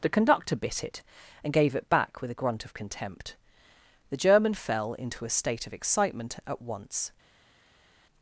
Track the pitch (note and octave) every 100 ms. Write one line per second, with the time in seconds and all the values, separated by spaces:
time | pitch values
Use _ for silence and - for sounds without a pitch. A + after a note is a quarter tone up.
0 | E3 - A3+ - - D3 A2 - - -
1 | _ - - - - D3+ D3+ C3+ - D#3+
2 | A2 - B2 A#2+ B2+ A2 - - G#2 -
3 | G#2 F2+ - - _ _ _ _ _ _
4 | _ C3+ F#3 G#3 G#3+ G#3 - A2 G#2+ -
5 | B2 - A#2 - C#3 A#2 - - - -
6 | G3+ A#2+ A#2 - - C#3 A#2+ G2+ G2+ -
7 | - _ _ _ _ _ _ _ _ _
8 | _ _